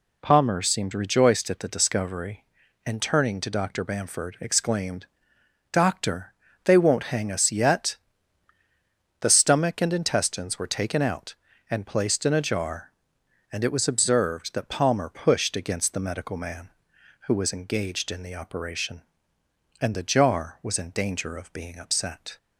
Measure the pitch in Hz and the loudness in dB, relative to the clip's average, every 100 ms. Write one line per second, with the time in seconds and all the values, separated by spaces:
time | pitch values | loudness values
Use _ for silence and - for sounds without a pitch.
0 | _ _ - 147 131 90 - - 98 101 | _ _ 6 6 6 0 -2 -2 -2 -4
1 | 101 123 127 107 - 92 92 - - 104 | 0 4 6 4 -2 -8 -8 -2 0 0
2 | 92 92 90 101 _ _ _ _ - 110 | -2 -6 -8 -10 _ _ _ _ -8 -6
3 | - 156 131 98 104 104 95 - 92 101 | 0 0 0 -4 -4 -4 -4 -4 -4 -6
4 | 95 - 85 - 92 - - 107 92 92 | -6 -8 -8 -10 -2 0 0 -2 -2 -8
5 | - _ _ _ _ _ _ 170 180 - | -14 _ _ _ _ _ _ 2 2 2
6 | - 90 - _ _ _ - 185 170 127 | -4 -4 -10 _ _ _ 6 8 8 4
7 | - 117 107 92 - 104 123 165 - - | 0 -4 -4 0 0 4 4 2 -2 -8
8 | _ _ _ _ _ _ _ _ _ _ | _ _ _ _ _ _ _ _ _ _
9 | _ _ 117 - - 143 170 - 170 170 | _ _ 2 4 6 4 2 0 0 0
10 | 165 110 - - 92 - 92 - 107 151 | 0 0 0 -6 -8 -6 -6 -2 0 0
11 | 135 85 - - _ _ _ 113 98 113 | 0 -2 -10 -20 _ _ _ -6 -2 -2
12 | 104 - 143 151 147 95 80 82 - _ | 0 0 2 0 0 -2 -2 -6 -12 _
13 | _ _ _ _ _ 104 120 143 - 123 | _ _ _ _ _ -2 0 0 0 0
14 | - 123 87 82 - - - - 139 110 | 2 4 2 -4 -6 -8 -8 2 2 2
15 | 82 - - 117 - 98 90 87 - 95 | -4 0 2 2 0 -4 -4 -2 -2 -2
16 | 95 90 - 90 85 85 90 _ _ _ | -4 -6 -8 -8 -8 -10 -16 _ _ _
17 | - _ - 107 95 92 92 107 98 90 | -20 _ -2 0 0 -6 -6 -4 -4 -6
18 | - 87 90 90 82 90 85 82 - 85 | -6 -8 -10 -12 -10 -8 -8 -6 -8 -10
19 | _ _ _ _ _ _ _ _ 120 92 | _ _ _ _ _ _ _ _ -2 -2
20 | 87 135 139 90 80 - 113 95 85 98 | 0 4 6 4 -6 -10 -6 -6 -4 -4
21 | 98 90 80 85 92 - 85 85 85 - | -2 -4 -6 -10 -12 -12 -12 -14 -6 -4
22 | 87 80 - - _ | -4 -10 -16 -18 _